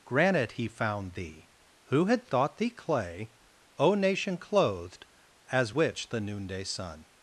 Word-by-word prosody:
Granite 170 +7 +3
he 120 -3 -4
found 105 -5 -4
thee, 85 -4 -12 0.3
who 145 +7 +3
had 245 +3 +2
thought - - +1
thee 220 +3 0
clay, 115 - -4 0.5
O - - +6
nation 195 -1 +1
clothed 150 - 0 0.5
as 130 -4 +2
which 160 +7 0
the 115 - -3
noonday 100 -2 -7
sun 85 -4 -7
115 Hz, 140 wpm, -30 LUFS, -, 0.5 s, O